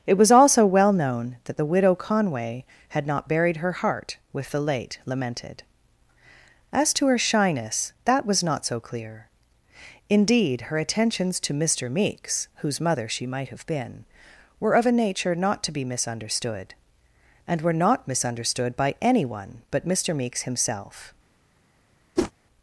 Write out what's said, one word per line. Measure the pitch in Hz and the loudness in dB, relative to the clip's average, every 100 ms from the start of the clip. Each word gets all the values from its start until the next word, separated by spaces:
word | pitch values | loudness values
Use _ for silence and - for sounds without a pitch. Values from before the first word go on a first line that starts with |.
| - | 2
It | 185 | 6
was | 214 | 8
also | 240 277 - | 10 8 8
well | 208 190 202 | 6 6 6
known | 196 135 120 120 123 | 4 2 0 -4 -8
that | - - | -10 -4
the | |
Widow | 151 180 190 | 0 4 4
Conway | 180 - 214 208 131 117 120 - - _ | 2 0 0 0 -2 -6 -8 -14 -20 _
had | 156 | -4
not | 143 143 - | -2 -4 0
buried | 156 170 160 | 2 2 0
her | 180 | -4
heart | 170 214 120 - - _ | -2 -2 -2 -8 -16 _
with | 139 127 | -10 -6
the | 147 | -4
late | 147 131 95 - | -2 -2 -6 -12
lamented. | - 131 123 120 - - _ _ _ _ _ _ - - _ _ _ | -8 -6 -4 -8 -12 -18 _ _ _ _ _ _ -20 -20 _ _ _
As | 240 302 | 0 0
to | - 277 | 2 2
her | 240 | 2
shyness, | - 220 196 139 110 - - _ | 2 2 2 0 -4 -6 -6 _
that | - 269 | 0 0
was | 214 190 | 2 0
not | 170 135 | 0 -2
so | - 120 | -4 -6
clear. | - 117 110 110 - _ _ _ _ - - - _ | -8 -12 -12 -18 -20 _ _ _ _ -20 -20 -20 _
Indeed, | 208 202 240 175 123 | 4 6 4 2 -2
her | 110 156 | -2 -4
attentions | 151 - 226 - 185 180 | -2 0 0 0 -2 -2
to | - | -4
Mister | 143 156 - 123 | -2 0 -2 -2
Meeks, | 147 196 - - - - _ | -2 -2 -4 -8 -6 -8 _
whose | 151 131 | -6 -2
mother | 165 156 113 | -2 -2 -4
she | - | -8
might | 123 131 135 | -6 -8 -10
have | 107 | -12
been, | - 151 113 101 - _ - - _ _ | -6 -6 -6 -14 -20 _ -20 -20 _ _
were | 214 | 2
of | 233 | 2
a | 240 | 4
nature | 240 220 185 185 | 2 0 -2 -2
not | 170 190 - | 0 -2 -2
to | - | -6
be | 143 | -6
misunderstood, | 127 123 - 113 110 - 120 104 92 - _ _ _ _ _ _ - | -6 -6 -6 -8 -6 -6 -4 -6 -12 -20 _ _ _ _ _ _ -6
and | 170 | -2
were | 165 | 0
not | 165 185 269 - | 2 2 2 -2
misunderstood | 131 123 117 117 - 123 | -4 -4 -4 -6 -4 -4
by | 123 139 - | -2 -4 0
anyone | 226 254 131 104 95 117 _ | 2 2 0 -6 -12 -18 _
but | 143 165 | -4 -2
Mister | 185 - | -4 -2
Meeks | 151 123 - | -4 -4 -6
himself. | - 123 - 104 101 - - _ _ _ _ _ _ _ _ _ _ - - _ _ _ | -6 -4 -4 -4 -10 -20 -20 _ _ _ _ _ _ _ _ _ _ -2 -2 _ _ _